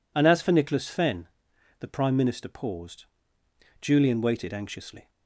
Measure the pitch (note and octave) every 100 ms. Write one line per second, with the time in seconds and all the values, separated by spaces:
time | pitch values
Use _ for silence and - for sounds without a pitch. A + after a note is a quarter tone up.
0 | _ D3+ D#3 E3+ - E3+ C#3+ C#3+ - -
1 | E3 F2+ E2 _ _ _ _ _ - -
2 | C3+ C3 B2 A#2 - - B2 F2 F2 -
3 | _ _ _ _ _ _ _ _ - D3
4 | C#3 A#2 A#2+ A#2 - G#2 G2+ - - G2
5 | _ _